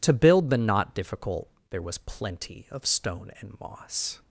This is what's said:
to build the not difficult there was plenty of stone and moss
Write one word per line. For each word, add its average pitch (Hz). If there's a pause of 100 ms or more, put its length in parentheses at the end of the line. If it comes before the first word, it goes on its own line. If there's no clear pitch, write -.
to 160
build 160
the 127
not 110
difficult 92 (220)
there 92
was 87
plenty -
of -
stone 95
and 104
moss - (120)